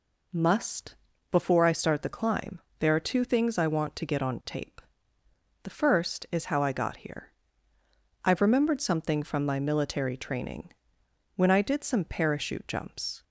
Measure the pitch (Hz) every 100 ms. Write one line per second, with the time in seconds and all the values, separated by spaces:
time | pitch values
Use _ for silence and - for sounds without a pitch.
0 | _ _ _ 165 165 214 - - - -
1 | _ _ _ 175 - 170 170 160 160 147
2 | - - 226 - - - _ _ 160 156
3 | - 254 247 233 233 220 160 156 151 -
4 | 156 143 131 120 - - - - _ _
5 | _ _ _ _ _ _ - - 294 185
6 | 175 - - 170 - 147 143 131 110 -
7 | - - - _ _ _ _ _ _ _
8 | _ _ - 180 208 254 302 285 - 165
9 | - 151 147 147 143 139 143 151 143 147
10 | 131 127 - 127 127 - - _ _ _
11 | _ _ _ - 185 190 208 294 - 214
12 | 160 - 160 147 - - - - - -
13 | - - _